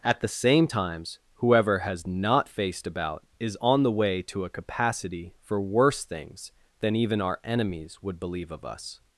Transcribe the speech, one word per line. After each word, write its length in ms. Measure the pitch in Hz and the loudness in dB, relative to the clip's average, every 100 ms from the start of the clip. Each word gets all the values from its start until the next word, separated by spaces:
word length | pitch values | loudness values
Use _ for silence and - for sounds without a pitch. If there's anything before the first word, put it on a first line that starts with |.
At 180 | 120 - | 0 0
the 60 | 110 | -2
same 400 | - 123 151 | 0 4 4
times, 540 | 165 110 90 82 85 - _ | 4 0 -2 -6 -12 -16 _
whoever 440 | _ 120 117 104 95 | _ 6 6 6 2
has 280 | 101 90 92 | 0 -4 -4
not 400 | 92 101 135 - | -2 2 2 2
faced 400 | - 98 90 95 | -4 -4 -4 -8
about 380 | 85 80 78 _ _ | -4 -6 -6 _ _
is 180 | 113 95 | -8 0
on 220 | 120 139 | 4 6
the 80 | 131 | 4
way 300 | 107 104 92 | 4 2 0
to 220 | - 101 | -4 -6
a 40 | 90 | -6
capacity 840 | - - - 117 110 92 87 87 - | -8 -8 -2 0 -2 -8 -8 -12 -18
for 160 | - 104 | -4 -4
worse 460 | 98 107 139 - | 0 4 4 2
things 480 | - 82 71 - - _ _ _ | -8 -10 -10 -16 -18 _ _ _
than 160 | 110 | -2
even 260 | 110 113 107 | 0 2 2
our 180 | 92 - | 0 -4
enemies 560 | - 120 107 85 80 - | -2 -2 -2 -4 -12 -8
would 180 | 98 85 | -8 -6
believe 320 | 90 90 82 | -6 -6 -8
of 120 | 76 | -10
us. 380 | 71 - - - _ | -10 -12 -14 -18 _